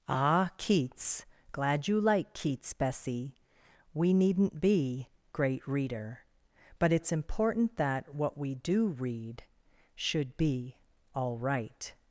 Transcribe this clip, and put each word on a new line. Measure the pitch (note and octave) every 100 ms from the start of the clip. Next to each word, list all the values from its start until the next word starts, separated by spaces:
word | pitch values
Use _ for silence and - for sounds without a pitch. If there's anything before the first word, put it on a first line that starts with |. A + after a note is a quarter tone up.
| -
"Ah, | C3 C#3 E3+ F#3 -
Keats! | - F#3+ B2+ - - - - _ -
Glad | - C#3 D3 C#3+
you | G#3+
like | G#3+ G#3 -
Keats, | - D3+ C3 -
Bessie. | - C3 - - A#2+ C3+ _ _ _ _ _ _
We | D3+ F3
needn't | F#3 F#3 F#3 G3 D3+
be | F#3 G3+ C3 B2 B2+ _ _
great | - C3+ C3 -
reader, | C#3 C3+ A#2 G#2+ B2 _ _ _ _ - -
but | E3+
it's | E3 -
important | D#3+ - - A3 A3 A#3 -
that | C#3+ C3+ -
what | C#3+ D3 C#3+
we | C#3
do | C3 F3 G#3 A3
read | C3 B2+ A#2 A2+ A#2+ - _ _ _ _
should | - - D#3+ C3+ -
be | D3+ B2+ B2 - _ _ _
all | C#3 B2+ A#2
right. | B2+ C3+ A2 _ - - _